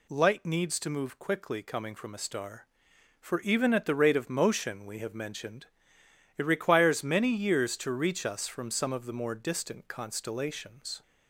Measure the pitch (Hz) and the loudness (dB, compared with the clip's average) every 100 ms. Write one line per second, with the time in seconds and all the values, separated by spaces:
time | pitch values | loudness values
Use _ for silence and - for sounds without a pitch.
0 | _ 139 170 208 165 165 175 - 165 147 | _ 4 4 4 -2 0 0 -2 -4 -4
1 | 131 - - 196 - 110 - 120 110 107 | -4 -6 -4 -4 -2 -6 -4 -6 -6 -10
2 | 110 101 - 110 101 113 _ _ _ _ | -12 -10 -8 -6 -8 -14 _ _ _ _
3 | _ _ - 170 202 226 247 220 - 143 | _ _ -4 -2 2 4 4 2 2 6
4 | 151 139 123 131 190 214 127 101 101 107 | 6 6 0 2 2 2 -4 -8 -10 -8
5 | 110 110 107 107 107 117 - _ _ _ | -8 -8 -8 -8 -12 -14 -20 _ _ _
6 | _ _ _ - 147 156 - 165 170 147 | _ _ _ -4 0 2 6 8 8 4
7 | 139 170 254 220 202 156 120 - 135 127 | 2 2 2 0 2 2 2 -2 -4 -2
8 | 170 180 110 101 - - 117 - 135 127 | -2 -2 -6 -6 -8 -8 -6 -2 -2 -4
9 | 120 120 117 113 151 165 - 123 - - | -6 -6 -4 -4 -4 -6 -8 -12 -12 -10
10 | 110 - - 113 147 - 104 123 - - | -8 -8 -6 -6 -6 -8 -14 -14 -14 -14
11 | _ _ | _ _